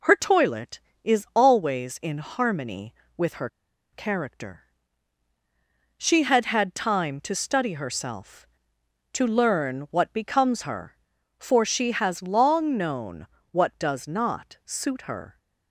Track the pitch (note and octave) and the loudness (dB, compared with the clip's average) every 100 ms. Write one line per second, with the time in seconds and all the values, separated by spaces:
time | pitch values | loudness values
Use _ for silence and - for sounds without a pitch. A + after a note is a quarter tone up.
0 | - G4+ - F#4+ A3+ A2 A#2+ - _ _ | 2 2 4 4 4 0 -8 -16 _ _
1 | - A3 - A3+ C4+ A#3+ D#3 B2+ B2+ - | 0 0 2 6 8 6 4 -2 -4 -6
2 | - D3 D3 - A#3+ F3+ A#2+ F#2+ G#2+ _ | -6 -6 -6 -2 0 0 -4 -8 -10 _
3 | _ - E3+ - B2 _ _ _ _ - | _ -2 -2 -2 -8 _ _ _ _ -10
4 | A3+ F#3+ C#3+ _ G#2 F2 _ _ _ _ | -4 -4 -4 _ -14 -14 _ _ _ _
5 | _ _ _ _ _ _ _ _ _ _ | _ _ _ _ _ _ _ _ _ _
6 | - E4 C4+ B3+ A#3 A3 F#3+ - A#3 G3 | 0 2 4 2 2 0 -2 -4 -2 0
7 | D#3+ C#3 - F#3+ - C4+ B3 D3 C3+ - | -2 -6 -6 -6 -2 -2 -2 -6 -6 -6
8 | C3 G#2 - - _ _ _ _ _ _ | -8 -10 -12 -20 _ _ _ _ _ _
9 | _ - B3+ A3 A#3+ F3+ C3+ C3 C#3+ E3+ | _ -4 0 2 2 2 -2 -6 -2 0
10 | E3+ A3+ G#3+ C4+ C4 A#3+ D3+ G#2 E2+ _ | 0 -2 0 2 2 0 -4 -8 -10 _
11 | _ _ _ _ - B3 A3 - A#3+ A3 | _ _ _ _ 2 2 2 -2 -2 0
12 | G3 F3 F3+ G#3 C4+ D#4+ D#4 B3 E3 C3 | -2 -4 -2 2 4 4 0 -2 -2 -4
13 | G#2+ E2+ - _ _ E3+ F3 _ D#3 C3+ | -8 -12 -16 _ _ 0 0 _ -4 -4
14 | - F3+ A#3 C3+ - - - - C#4+ B3+ | -6 -4 -4 -4 -10 -20 -12 -6 -6 -6
15 | - G#2 F2 _ _ _ _ | -8 -10 -10 _ _ _ _